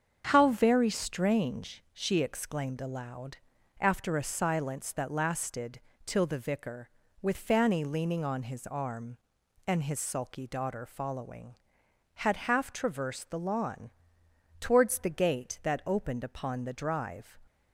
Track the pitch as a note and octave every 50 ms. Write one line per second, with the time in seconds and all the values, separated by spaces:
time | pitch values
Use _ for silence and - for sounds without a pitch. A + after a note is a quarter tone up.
0 | _ _ _ _ - - - C#4+ C#4+ C#4 A#3 - A#3 A3+ B3 B3+ A#3+ A3 - -
1 | - - - - F3+ G3 A3+ A3+ F3 B2+ - - - - - - _ _ _ -
2 | - - G3 E3+ C#3 B2 - - - - - D3 C#3 C3+ C3 B2 C3 C3 C3 B2+
3 | B2 A#2+ B2 B2 B2+ C#3 - - _ _ _ _ _ _ _ - - G3 F#3 -
4 | - F#3 D#3+ D3+ C#3+ - - - F#3 E3 D#3+ D#3+ C#3+ C3+ C3 - - - - -
5 | C#3 C3 C#3+ D3+ D#3 E3 E3+ - - - - B2 A#2+ A#2+ C3+ - _ - _ _
6 | - - - G#3 F3+ D3 D#3 C3 A2+ D3 C#3+ - - B2 A#2+ B2 A#2+ _ _ _
7 | _ _ _ - - G3 F#3+ - - - A3+ A3 A#3 A#3 F#3+ D#3+ D3+ C#3 C#3+ D#3+
8 | D#3+ E3+ E3+ E3+ D#3 C#3 C3 C3 B2 A#2 C3 A#2+ - - C#3 C#3+ C#3 B2+ A#2 A#2
9 | A#2 A#2+ B2 _ _ _ _ _ _ _ _ _ _ - F#3 E3 D3 C#3+ D3+ -
10 | - - - C3+ B2 - - - C3 A#2+ - C3 C3 C3 B2 A2+ B2 - - -
11 | C3+ C3+ C3+ B2+ A#2+ - A#2+ A#2 A#2 A#2 A#2+ _ _ _ _ _ _ _ _ _
12 | _ _ _ - - A3 G3+ - - - A#3+ C4 C4+ - - - - A#3 C#3+ C#3
13 | C3+ C3 C3 - - _ - E3 E3+ F#3+ G#3 A#3 G#3+ C3 G2+ - - A2 _ _
14 | _ _ _ _ _ _ _ _ _ _ - - - - A#3+ B3 B3 A3+ - -
15 | - F3+ D#3 - F#3 F3 D3 B2 B2 - - - - D#3 D3 C#3 - - F#3+ G#3
16 | - D3 B2 B2 B2 B2 _ - - C3+ B2+ B2 B2 B2+ B2+ - C#3+ D3+ D#3+ D#3
17 | A#2+ G2 F2 G2+ A2+ - - - - _ _ _ _ _